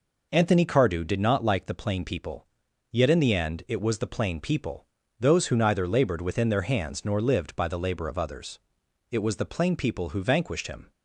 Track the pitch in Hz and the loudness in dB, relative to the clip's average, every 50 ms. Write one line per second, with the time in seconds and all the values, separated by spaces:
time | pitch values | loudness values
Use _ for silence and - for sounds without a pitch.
0 | _ _ _ _ _ _ - 160 175 - 185 170 170 - - 143 127 110 90 82 | _ _ _ _ _ _ 2 2 4 6 4 4 4 4 4 4 6 6 4 -2
1 | 85 80 101 95 101 113 135 - 107 110 98 92 - - 92 - - 110 95 90 | -2 -2 -2 0 2 2 2 2 2 0 0 0 -2 -6 -10 -6 -4 -4 -4 -4
2 | 87 - 90 85 - 87 71 - _ _ _ _ _ _ _ _ _ _ - 117 | -4 -6 -8 -8 -8 -10 -12 -12 _ _ _ _ _ _ _ _ _ _ 2 2
3 | 123 131 165 175 147 123 104 90 80 80 80 87 - - 120 95 101 113 110 - | 4 6 6 4 4 4 4 2 0 -2 -4 -6 -6 -6 -4 -2 0 -2 -2 -2
4 | - - - - 113 95 85 78 - - 156 143 - 85 - - _ _ _ _ | -4 -6 -2 -2 -2 -2 -2 -4 -2 -2 -2 -2 -2 -8 -10 -10 _ _ _ _
5 | _ _ _ _ 120 139 165 180 - - 123 117 113 107 107 95 92 87 95 131 | _ _ _ _ 2 4 4 4 2 2 2 2 4 2 2 2 0 0 2 2
6 | 135 90 87 80 87 90 - - 117 117 104 98 90 123 135 107 80 78 - - | 2 2 -2 -4 -4 -4 -2 0 0 2 2 0 0 0 -2 -2 -2 -6 -8 -8
7 | - 104 104 104 110 131 131 95 78 - - - 87 82 90 87 90 92 90 85 | -4 -2 -2 0 0 2 0 0 -2 -4 -4 -4 -4 -2 -2 -2 -2 -2 -2 -4
8 | 82 73 65 82 82 76 71 64 - - - _ _ _ _ _ _ _ _ _ | -6 -6 -4 -4 -4 -4 -6 -12 -14 -16 -16 _ _ _ _ _ _ _ _ _
9 | _ _ - 113 98 110 101 - 127 - - - 170 180 175 - - 120 - - | _ _ -4 -2 -2 -2 -2 -2 -6 -6 -2 -2 0 0 0 0 -2 -2 -2 -2
10 | 87 82 80 101 95 110 131 175 - - 85 - - - 73 82 85 - _ _ | -6 -4 -4 -4 0 0 0 0 0 -4 -6 -8 -8 -10 -12 -14 -16 -20 _ _